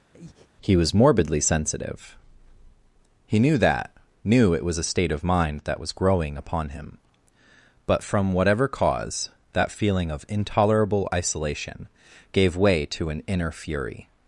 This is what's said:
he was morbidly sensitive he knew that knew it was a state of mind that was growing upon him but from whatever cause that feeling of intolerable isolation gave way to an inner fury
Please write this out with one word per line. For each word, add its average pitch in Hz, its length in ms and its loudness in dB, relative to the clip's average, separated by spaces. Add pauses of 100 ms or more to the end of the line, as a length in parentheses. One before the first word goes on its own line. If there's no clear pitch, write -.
(640)
he 95 140 4
was 82 180 2
morbidly 92 460 4
sensitive - 760 -4 (1080)
he 107 120 0
knew 143 200 4
that 76 340 0 (300)
knew 107 300 4
it 82 120 -2
was 85 120 -2
a 82 80 -4
state 85 260 0
of 76 140 -4
mind 82 400 0
that - 160 -6
was - 120 -10
growing 87 440 0
upon 76 340 -6
him - 280 -14 (880)
but - 180 0
from 95 300 0
whatever 101 340 2
cause 64 640 -4 (240)
that - 180 0
feeling 92 400 -2
of 73 160 -8
intolerable 104 880 0
isolation - 720 -6 (460)
gave 92 240 2
way 92 300 2
to - 220 -6
an 78 180 -6
inner 87 260 -2
fury 69 560 -10 (180)